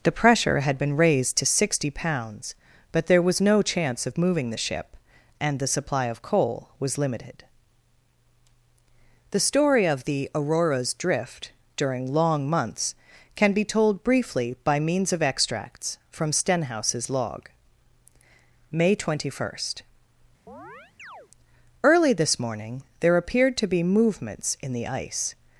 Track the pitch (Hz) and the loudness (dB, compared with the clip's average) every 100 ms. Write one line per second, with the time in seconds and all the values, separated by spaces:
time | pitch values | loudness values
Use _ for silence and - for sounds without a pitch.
0 | 170 - 233 226 151 139 139 135 143 143 | -2 4 4 6 4 0 0 0 -2 4
1 | 165 139 127 - 143 - 208 - 147 - | 4 4 0 -2 0 0 0 -2 -4 -4
2 | 170 143 113 104 - - _ - _ 165 | -4 -4 -6 -12 -16 -18 _ -20 _ -4
3 | - 180 175 175 196 208 - - 151 120 | 4 4 6 2 4 4 2 -2 -2 -4
4 | 127 147 180 170 120 110 - 82 - - | -6 -2 0 0 -2 -4 -6 -6 -8 -18
5 | _ _ _ _ 147 139 135 151 - 135 | _ _ _ _ -2 -2 -2 -2 -2 -2
6 | 123 117 - 202 123 - - _ 135 143 | -2 -6 0 2 2 -2 -12 _ -6 -2
7 | 143 113 127 - - _ _ _ _ _ | -4 -4 -12 -20 -20 _ _ _ _ _
8 | _ _ _ _ _ _ _ _ _ _ | _ _ _ _ _ _ _ _ _ _
9 | _ _ _ 202 - 277 294 269 180 135 | _ _ _ -2 2 4 4 4 4 0
10 | 139 139 139 156 143 160 170 135 127 - | -2 -4 -2 -4 0 2 2 0 -2 -4
11 | 180 135 113 - - _ _ - 135 127 | -2 -2 -4 -14 -18 _ _ -4 -2 -2
12 | 131 147 165 151 139 165 113 - - - | -2 2 2 0 0 -2 -2 -6 -8 -8
13 | _ - _ - 208 196 208 220 220 190 | _ -20 _ 0 2 2 0 2 2 0
14 | - 254 233 131 120 123 - 147 156 180 | 2 0 0 -4 -4 -2 0 0 0 0
15 | 190 175 147 - - 113 - - - - | 0 0 0 0 -2 -2 -8 -12 -12 -12
16 | _ - 156 143 - 175 139 110 - 120 | _ -6 -2 -2 0 0 -2 -4 -4 -4
17 | 113 131 113 - - _ _ _ _ _ | -4 -2 -4 -8 -16 _ _ _ _ _
18 | _ _ _ _ _ _ _ 156 175 202 | _ _ _ _ _ _ _ 0 2 2
19 | - 151 139 - 117 - - - - _ | -2 -4 -6 -6 -8 -6 -10 -10 -14 _
20 | _ _ _ _ 440 392 392 523 698 _ | _ _ _ _ -20 -20 -18 -20 -20 _
21 | - 831 480 - _ _ - _ 269 339 | -20 -20 -20 -20 _ _ -20 _ 4 6
22 | 311 196 156 - 120 107 110 127 - _ | 4 2 0 0 -4 -6 -10 -12 -14 _
23 | 170 175 - 247 262 254 196 180 175 208 | 2 2 2 2 2 2 0 0 2 4
24 | 226 180 113 - - - 131 123 113 123 | 2 0 -8 -8 -8 -6 -6 -6 -4 -6
25 | 87 - - - _ | -6 -6 -8 -10 _